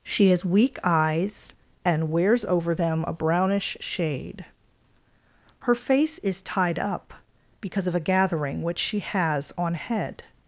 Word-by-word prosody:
She 200 Hz, -3 st, +4 dB
has 180 Hz, -1 st, +3 dB
weak 205 Hz, +9 st, +3 dB
eyes, 165 Hz, +3 st, +1 dB, 0.3 s
and 160 Hz, -2 st, +2 dB
wears 195 Hz, +9 st, +3 dB
over 170 Hz, -2 st, +1 dB
them 165 Hz, -1 st, 0 dB
a -, -, -3 dB
brownish 180 Hz, +5 st, +1 dB
shade. 155 Hz, -8 st, -4 dB, 1.2 s
Her 245 Hz, -2 st, +3 dB
face 275 Hz, +6 st, +1 dB
is 195 Hz, -2 st, -2 dB
tied 180 Hz, -3 st, 0 dB
up, 205 Hz, -, -4 dB, 0.5 s
because 195 Hz, -2 st, -4 dB
of 180 Hz, -, -1 dB
a 175 Hz, -, +1 dB
gathering 175 Hz, -5 st, +1 dB
which 170 Hz, +1 st, -3 dB
she 210 Hz, -2 st, 0 dB
has 155 Hz, -8 st, -1 dB
on 170 Hz, -1 st, -1 dB
head. 220 Hz, +7 st, -4 dB
180 Hz, 145 wpm, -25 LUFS, 165-200 Hz, 1.2 s, She